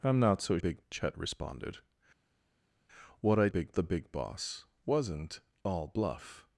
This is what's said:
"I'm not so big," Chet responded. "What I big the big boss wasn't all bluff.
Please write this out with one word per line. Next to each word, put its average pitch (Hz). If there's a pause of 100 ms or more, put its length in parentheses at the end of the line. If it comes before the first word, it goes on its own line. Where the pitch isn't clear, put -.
"I'm 131
not 107
so -
big," 85
Chet -
responded. - (1400)
"What 107
I 104
big 90
the 90
big 85
boss - (200)
wasn't 92 (240)
all 85
bluff. - (120)